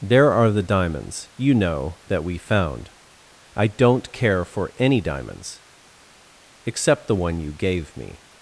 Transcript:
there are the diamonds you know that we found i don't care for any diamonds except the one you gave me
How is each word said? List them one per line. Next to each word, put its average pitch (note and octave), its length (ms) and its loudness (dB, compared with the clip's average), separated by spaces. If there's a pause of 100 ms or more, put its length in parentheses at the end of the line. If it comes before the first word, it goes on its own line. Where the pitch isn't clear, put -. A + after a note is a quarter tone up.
there B2+ 300 4
are A2+ 160 4
the G#2 140 0
diamonds F2 720 -2
you C3+ 160 2
know E2+ 540 0
that F2 160 -2
we F2 160 -6
found E2 500 -2 (640)
i G#2 120 0
don't B2 440 2
care G2 320 0
for F2+ 360 -6
any C3 200 2
diamonds C2+ 640 -8 (1040)
except - 420 -2
the A2 100 0
one E2+ 260 -2
you D2+ 120 -8
gave F2 440 -4
me G1+ 260 -16 (200)